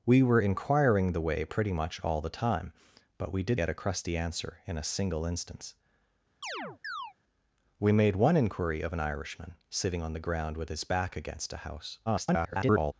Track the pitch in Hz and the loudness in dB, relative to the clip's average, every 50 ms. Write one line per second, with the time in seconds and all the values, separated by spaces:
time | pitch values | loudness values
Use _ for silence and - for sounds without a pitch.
0 | _ 117 123 131 131 123 120 117 101 101 92 - - - 143 147 147 127 107 98 | _ 6 6 6 8 6 6 6 6 4 2 0 0 2 4 6 6 6 6 6
1 | 92 92 85 85 80 80 76 80 78 - - - 107 104 90 80 78 80 - - | 4 4 2 2 0 0 0 0 -2 -2 -2 -2 0 0 0 -2 -2 -2 -4 -4
2 | - 85 80 78 80 80 - - 120 120 104 82 82 78 - _ _ _ _ - | -2 0 0 0 -2 -4 -4 -2 0 0 0 0 -2 -8 -14 _ _ _ _ -20
3 | _ _ _ _ - 98 101 95 90 92 - - 82 80 78 - - 101 90 - | _ _ _ _ -8 -2 -2 -2 0 0 0 0 0 -2 -2 -2 -2 -4 -4 -2
4 | - 87 85 82 82 85 82 - - - - - _ - 87 78 78 - - - | -4 -2 -2 -2 -2 -2 -4 -6 -8 -10 -12 -12 _ -8 -6 -6 -6 -6 -4 -2
5 | 98 95 85 78 80 85 87 87 - - - - - - - _ _ _ _ _ | -2 0 0 0 -2 -2 -4 -4 -6 -10 -12 -14 -14 -16 -18 _ _ _ _ _
6 | _ _ _ _ _ _ _ _ - 784 622 - 698 508 370 _ - 906 - 1077 | _ _ _ _ _ _ _ _ -12 -10 -8 -8 -8 -10 -12 _ -10 -10 -8 -8
7 | 1017 880 784 _ _ _ _ _ _ _ _ _ _ _ _ _ 104 104 104 107 | -10 -12 -14 _ _ _ _ _ _ _ _ _ _ _ _ _ 2 4 6 6
8 | 107 104 92 92 110 147 175 165 120 95 - - 90 82 78 78 80 82 90 82 | 6 4 4 4 4 4 4 4 2 2 0 -2 -2 -2 -2 -2 -4 -4 -2 -2
9 | 76 76 73 71 76 - - - 85 82 82 _ _ _ - - - 95 85 85 | -2 -2 -4 -4 -8 -10 -12 -14 -14 -16 -16 _ _ _ -6 -4 -2 -2 -2 -2
10 | 82 80 78 82 76 82 85 80 78 78 76 80 80 76 80 78 - _ 92 92 | -4 -4 -6 -6 -4 -2 -2 -2 -2 -4 -4 -6 -6 -6 -6 -8 -4 _ 0 0
11 | 92 92 - 85 76 73 76 - - - - 80 - 76 73 73 - - - _ | 0 -2 -6 -8 -8 -8 -10 -8 -10 -10 -10 -10 -10 -10 -12 -10 -12 -14 -16 _
12 | _ 113 107 90 - - 175 85 82 - - 95 110 117 107 90 78 73 - | _ -2 -2 0 0 2 2 2 0 0 -2 0 2 4 4 4 2 0 -2